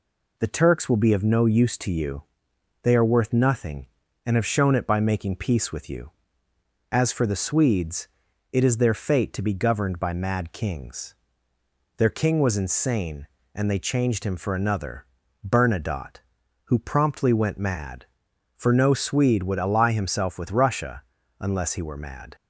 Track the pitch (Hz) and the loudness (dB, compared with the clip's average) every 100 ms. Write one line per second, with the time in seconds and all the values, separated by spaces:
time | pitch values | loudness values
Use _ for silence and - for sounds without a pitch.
0 | _ _ _ _ 110 - 170 170 - 117 | _ _ _ _ -6 4 4 4 2 2
1 | 113 104 107 113 117 110 123 - - 85 | 4 4 4 4 4 4 2 0 -4 -2
2 | 73 69 _ _ _ _ _ _ 123 120 | -2 -6 _ _ _ _ _ _ 2 4
3 | 113 117 110 117 131 127 85 71 65 _ | 4 2 2 2 2 0 -6 -10 -14 _
4 | _ _ - 117 107 - 139 131 - 107 | _ _ -2 0 0 2 4 2 2 0
5 | 107 107 98 95 - 117 - 76 - 64 | 2 0 -2 -6 0 0 -2 -8 -10 -12
6 | 60 _ _ _ _ _ _ _ _ 120 | -12 _ _ _ _ _ _ _ _ 0
7 | 123 - 113 101 - 151 151 95 82 - | 0 0 -2 -2 -2 2 4 2 -2 -8
8 | - _ _ _ _ 127 131 113 120 107 | -14 _ _ _ _ 0 2 2 2 0
9 | - 143 107 - 101 95 117 104 98 87 | 0 0 0 -4 -4 0 0 0 -2 -2
10 | 87 87 95 95 85 - 107 80 62 - | -4 -2 -4 -4 -6 -6 -6 -6 -10 -14
11 | - _ _ _ _ _ _ _ _ _ | -16 _ _ _ _ _ _ _ _ _
12 | 113 - 160 160 135 104 95 - 135 117 | 0 2 0 2 2 0 -2 -2 -2 -2
13 | 85 73 71 _ _ - 104 98 - 127 | -4 -8 -14 _ _ -4 -2 -2 -2 -2
14 | 123 113 104 92 - 92 104 98 71 60 | -2 -2 -4 -4 -4 -2 -2 -2 -6 -12
15 | _ _ _ _ 98 120 123 95 78 69 | _ _ _ _ 0 4 4 2 -2 -6
16 | 64 - _ _ _ _ _ 117 - 147 | -8 -20 _ _ _ _ _ -2 0 0
17 | 151 - 131 113 107 - 98 85 69 62 | 0 2 2 2 0 -2 -4 -4 -8 -14
18 | - _ _ _ _ _ 123 123 135 135 | -20 _ _ _ _ _ 2 4 4 2
19 | - 143 139 107 92 95 92 107 117 110 | 0 2 4 2 0 -2 0 2 2 2
20 | 95 - 92 - 85 104 131 - 69 62 | -2 -2 -4 -4 -4 0 0 0 -10 -12
21 | _ _ _ _ 98 95 85 - 78 71 | _ _ _ _ -4 -2 -4 -6 -8 -10
22 | 73 65 - - | -12 -14 -18 -20